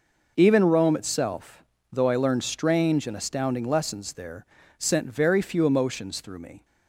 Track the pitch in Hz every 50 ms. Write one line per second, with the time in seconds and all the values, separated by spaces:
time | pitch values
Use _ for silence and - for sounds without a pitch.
0 | _ _ _ _ _ _ _ - 175 208 220 214 190 170 160 165 165 160 156 -
1 | - - - - 135 107 92 82 - - - - _ _ _ _ _ _ - 123
2 | 127 127 123 123 131 135 127 123 - - - - - 160 165 165 165 160 156 147
3 | - 120 104 101 - - - 135 135 131 123 123 117 120 147 160 151 - - 101
4 | 101 - - - 90 82 82 90 - _ _ _ - _ _ _ - - 127 -
5 | - 131 117 - 151 165 185 196 185 - - 170 160 147 135 135 131 127 - -
6 | 101 95 95 - - 104 95 87 85 - - - _ _ _ _ _